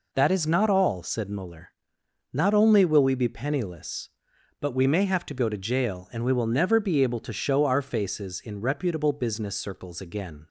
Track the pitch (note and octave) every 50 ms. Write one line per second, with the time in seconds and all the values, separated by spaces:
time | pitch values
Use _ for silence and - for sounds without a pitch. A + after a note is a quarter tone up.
0 | _ _ _ C3 C3+ D#3 F#3 F#3 D#3 D#3 D#3+ F3+ G#3+ G#3 G3 F#3+ F#3+ C#3 F#2+ F2+
1 | - - - B2 G#2 F#2+ G#2 G2+ F#2+ F2 E2+ D#2+ D#2+ - _ _ _ _ _ _
2 | _ _ _ _ _ _ - C3 E3 G3 G#3 G#3 A3 A3 G#3+ G#3 F#3+ D#3+ D#3 D3+
3 | C3+ C3+ C3+ B2+ B2+ A#2 - - B2 D3 D3 C#3 A2 F#2 F2 E2+ - - - -
4 | - _ _ _ _ _ _ _ _ _ _ _ - C#3+ B2 C3 C3 C3+ D3 F3+
5 | G3+ F#3 F#3+ F3 - - C#3 A#2+ B2 A2 G#2+ G2 F#2+ A2 B2 C3 C3 A2 F#2 F2+
6 | F#2 _ - A#2 A#2 B2+ C3 B2 A#2 A2+ A#2 C3 F3 F#3 A3+ A3+ G#3+ G3+ E3 C#3+
7 | C3 B2 A#2+ A2+ - - G#2+ - - - C3+ C#3 D3+ C3+ B2+ C#3+ C3 - - A2+
8 | G2+ F#2+ - - G2+ F#2+ F2 - - G#2+ G#2 G2+ G2+ B2+ C#3+ C#3 - F3+ D#3+ D3+
9 | D3 D3+ C3+ B2 B2 A#2 G#2 A2 G#2+ G2+ - - - G2+ F#2+ _ - F2+ E2+ -
10 | G2 E2+ F#2 G#2 F#2+ E2+ D#2 D2 D#2 _